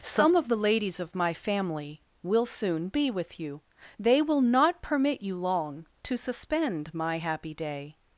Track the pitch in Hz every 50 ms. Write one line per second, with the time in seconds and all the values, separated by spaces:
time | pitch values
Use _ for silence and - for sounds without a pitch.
0 | - - - 220 294 320 359 349 254 233 240 214 208 208 220 226 208 190 170 -
1 | 180 160 - 185 175 170 165 - - 214 202 202 190 175 160 151 147 147 151 -
2 | _ _ _ _ - 175 208 226 240 240 - - 220 190 165 160 170 185 - 294
3 | 294 269 214 185 165 - - - 165 147 143 147 _ _ _ _ - - - -
4 | 202 233 247 294 311 302 302 285 254 240 247 254 285 330 349 - - - 311 277
5 | 269 285 285 - 202 196 185 180 180 180 185 175 156 151 143 156 165 _ _ _
6 | - - - 233 - 262 240 - - _ 311 320 320 269 185 156 151 156 - 165
7 | 160 165 165 165 165 165 156 156 - 160 156 - 160 151 147 143 143 147 151 _
8 | _ _ _